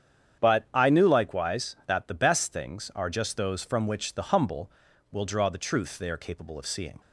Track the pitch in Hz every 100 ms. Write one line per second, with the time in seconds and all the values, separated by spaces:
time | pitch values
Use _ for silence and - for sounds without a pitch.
0 | _ _ _ _ 113 110 - 127 135 156
1 | 196 131 104 92 82 107 - - - 92
2 | - 87 143 170 - 87 64 90 - -
3 | 90 95 110 - 95 92 - 117 107 104
4 | - - 95 196 113 73 - _ _ _
5 | _ 101 98 104 98 87 - 127 85 -
6 | 87 82 - 85 82 78 - - 82 -
7 | _